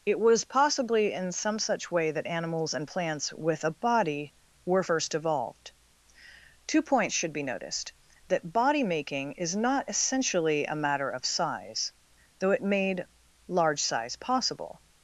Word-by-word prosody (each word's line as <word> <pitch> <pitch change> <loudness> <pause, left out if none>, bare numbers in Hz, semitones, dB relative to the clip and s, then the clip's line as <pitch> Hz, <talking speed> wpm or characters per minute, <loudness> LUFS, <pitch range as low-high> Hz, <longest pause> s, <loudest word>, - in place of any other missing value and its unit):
It 205 - +1
was 230 0 +6
possibly 255 -6 +3
in 185 0 -4
some 215 +4 -2
such 210 - -1
way 170 -2 +2
that 155 0 -4
animals 165 -2 -2
and 150 - -5
plants 155 -3 -3
with 155 -1 -2
a 155 - +2
body 155 -7 0 0.3
were 185 0 +2
first 165 -3 0
evolved. 160 -1 -3 1.0
Two 315 0 +3
points 265 -9 +2
should 170 -2 +1
be 150 -1 -5
noticed, 135 - -5 0.3
that 180 -2 -1
body 275 - +3
making 145 - -3
is 175 +1 -3
not 250 +3 +1
essentially 185 - +2
a 155 - -3
matter 145 -2 0
of 125 0 -7
size, - - -1 0.5
though 190 +1 +2
it - - +2
made 195 -2 +1 0.4
large 160 -5 +2
size 115 +3 -1
possible. 255 0 -2
175 Hz, 150 wpm, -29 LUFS, 155-215 Hz, 1.0 s, was